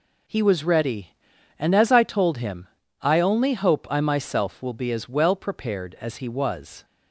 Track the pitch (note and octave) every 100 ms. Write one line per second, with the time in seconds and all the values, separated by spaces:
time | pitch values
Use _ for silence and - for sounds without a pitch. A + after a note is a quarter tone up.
0 | _ _ _ G#3+ G#3 E3+ D#3 E3 D3 A2
1 | F#2 _ _ _ _ _ D#3+ G3 A3 B3
2 | A#3 G#3 F3+ C3 A#2 F2+ F#2 _ _ _
3 | C#3 E3 F3+ A3 C4+ A3 F#3 D3+ - D3
4 | D3+ D3 - A#2 G2+ - B2+ A#2 B2 A#2
5 | A#2 C3 E3 G3 - - B2+ G2+ F2+ -
6 | A#2 - B2 A#2+ C3+ E2+ C#2 - _ _
7 | _